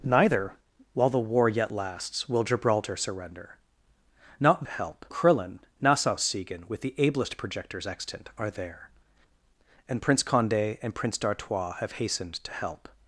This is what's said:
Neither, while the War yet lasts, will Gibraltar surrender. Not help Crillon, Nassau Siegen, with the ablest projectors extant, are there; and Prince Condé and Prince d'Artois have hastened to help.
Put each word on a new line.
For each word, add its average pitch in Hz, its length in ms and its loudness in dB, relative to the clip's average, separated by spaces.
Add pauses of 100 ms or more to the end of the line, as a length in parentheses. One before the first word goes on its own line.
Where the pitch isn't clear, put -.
Neither, 127 500 4 (400)
while 131 160 4
the 127 100 2
War 117 280 4
yet 110 240 0
lasts, 95 560 -6
will 120 160 0
Gibraltar 107 540 0
surrender. 90 600 -10 (800)
Not 151 280 4
help - 420 -8
Crillon, 95 520 2 (200)
Nassau 135 360 4
Siegen, 92 520 -6
with 107 140 -6
the 131 160 -6
ablest 139 380 2
projectors 95 500 -8
extant, - 500 -10
are 107 140 -4
there; 90 400 -10 (1000)
and 120 140 -4
Prince 139 200 4
Condé 107 600 2
and 113 120 -4
Prince - 220 -2
d'Artois 98 640 -2
have 107 120 -4
hastened 92 420 -4
to - 160 -12
help. - 380 -8 (180)